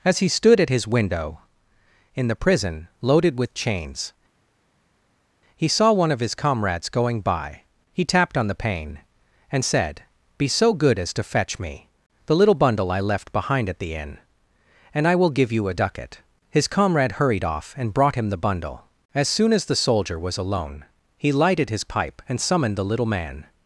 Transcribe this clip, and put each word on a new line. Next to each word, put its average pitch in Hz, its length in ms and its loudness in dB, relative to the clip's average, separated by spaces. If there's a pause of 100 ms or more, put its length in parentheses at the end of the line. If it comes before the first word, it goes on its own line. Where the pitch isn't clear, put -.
As 180 160 2
he 185 80 2
stood 220 320 6
at 165 100 2
his 127 180 0
window 87 540 -2 (720)
in 131 120 -2
the 113 80 0
prison, 95 540 0 (120)
loaded 143 380 2
with 123 140 -2
chains, 82 600 -6 (1400)
he 160 100 -2
saw 220 240 4
one 175 200 2
of 120 100 0
his 117 140 -2
comrades 104 540 -2
going 120 320 -2
by. 82 420 -4 (280)
He 185 140 -2
tapped 180 320 0
on 117 100 0
the 101 160 -4
pane, 78 360 -6 (520)
and 131 140 -2
said: 90 400 -2 (340)
'Be 143 100 0
so 226 260 2
good 135 260 2
as 87 140 -6
to 110 100 -4
fetch - 340 -2
me 78 320 -10 (380)
the 156 80 2
little 202 200 6
bundle 107 360 2
I 95 80 0
left 101 320 -2
behind 110 380 -2
at 90 100 -8
the 80 160 -6
inn, 76 240 -10 (760)
and 151 140 0
I 180 80 4
will 180 140 4
give 123 240 2
you 107 160 0
a 92 60 -2
ducat.' 92 480 -4 (300)
His 147 160 2
comrade 170 480 2
hurried 117 300 0
off 80 320 -6
and 120 180 -6
brought 139 220 2
him 110 140 -2
the 92 140 -4
bundle. 85 400 -4 (300)
As 143 140 0
soon 226 240 2
as 214 140 0
the 143 100 0
Soldier 101 420 0
was 90 200 -6
alone, 85 480 -6 (320)
he 147 140 0
lighted 160 360 2
his 107 160 -4
pipe - 420 -6
and - 140 -4
summoned 123 380 0
the 98 80 -2
Little 117 200 0
Man. 78 400 -6 (200)